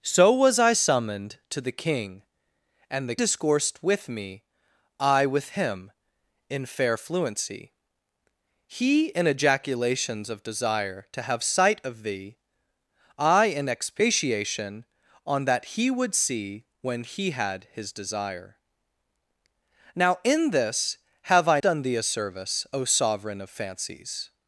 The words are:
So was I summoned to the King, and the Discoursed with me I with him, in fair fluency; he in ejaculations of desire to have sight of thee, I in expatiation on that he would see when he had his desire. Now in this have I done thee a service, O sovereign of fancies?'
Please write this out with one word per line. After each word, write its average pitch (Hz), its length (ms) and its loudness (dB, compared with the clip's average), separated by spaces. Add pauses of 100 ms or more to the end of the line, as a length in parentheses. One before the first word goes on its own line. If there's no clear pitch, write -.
So 185 280 8
was 262 260 4
I 233 160 6
summoned 107 640 0 (140)
to 147 100 -6
the 123 100 -4
King, 107 520 -6 (680)
and 135 180 -4
the 117 80 -4
Discoursed - 680 0
with 196 240 0
me 101 360 -10 (540)
I 139 300 4
with 139 220 -2
him, 104 420 -4 (580)
in 135 160 -4
fair 120 320 0
fluency; - 760 -6 (920)
he 285 440 2
in 170 180 2
ejaculations 127 1000 0
of 104 120 -10
desire 104 720 -4
to 127 100 -10
have 120 220 -4
sight 202 400 2
of 117 180 -8
thee, 101 360 -6 (840)
I 175 260 4
in 143 220 -2
expatiation 110 1160 -2 (440)
on 139 160 0
that 127 220 0 (120)
he 247 140 0
would 247 240 -2
see 104 500 -4 (140)
when 120 240 -6
he 190 260 -4
had 101 420 -4
his 104 200 -10
desire. 98 680 -8 (1400)
Now 180 300 2
in 311 260 4
this 123 480 -2 (320)
have 175 180 6
I 151 120 4
done 160 220 2
thee 123 140 0
a 110 60 0
service, 95 720 -6
O 135 120 -4
sovereign 107 560 0
of 98 100 -14
fancies?' - 800 -10 (180)